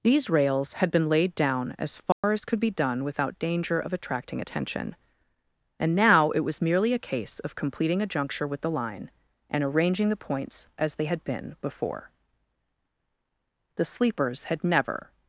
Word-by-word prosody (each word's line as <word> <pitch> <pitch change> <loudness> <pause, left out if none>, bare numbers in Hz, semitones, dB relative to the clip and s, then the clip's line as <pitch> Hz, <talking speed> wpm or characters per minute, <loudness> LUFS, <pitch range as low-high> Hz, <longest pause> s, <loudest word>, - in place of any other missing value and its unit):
These 250 - +4
rails 140 -3 +3
had 185 - +1
been 165 -1 +3
laid 165 +3 +3
down 130 -4 0
as 155 - -3
far 200 +3 0
as 215 0 -1
could 230 - -1
be 225 0 +2
done 135 - -1
without 145 -1 -2
danger 170 0 0
of 185 - -5
attracting 140 -8 -4
attention, - - -5 0.8
and 165 +1 +1
now 195 -8 +8
it - - +1
was 155 0 -3
merely 185 +8 +3
a 245 - +1
case 120 - -5
of 145 - -8
completing 160 +6 0
a 215 - 0
juncture 145 -3 -2
with 145 0 -6
the 165 - -1
line, 115 - -5 0.4
and 150 -1 0
arranging 175 +9 +2
the 215 - +1
points 140 -8 -6
as 155 -1 -1
they 155 - -2
had 165 0 -3
been - - -6
before. - - -6 1.6
The - - +1
sleepers 140 - 0
had 165 0 -3
never 175 -1 +1
160 Hz, 175 wpm, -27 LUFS, 140-185 Hz, 1.6 s, now